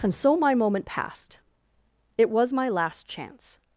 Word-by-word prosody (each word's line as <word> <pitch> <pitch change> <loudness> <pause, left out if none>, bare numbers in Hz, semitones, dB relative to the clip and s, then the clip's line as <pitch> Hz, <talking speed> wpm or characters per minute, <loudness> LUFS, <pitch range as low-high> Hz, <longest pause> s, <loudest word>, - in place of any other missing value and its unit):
"And 200 -4 +1
so 280 - +5
my 290 -5 +3
moment 210 -5 0
passed. - - -8 0.8
"It 225 - +5
was 235 +4 +2
my 260 -1 -1
last 170 -5 -2
chance. - - -11
230 Hz, 160 wpm, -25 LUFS, 200-265 Hz, 0.8 s, so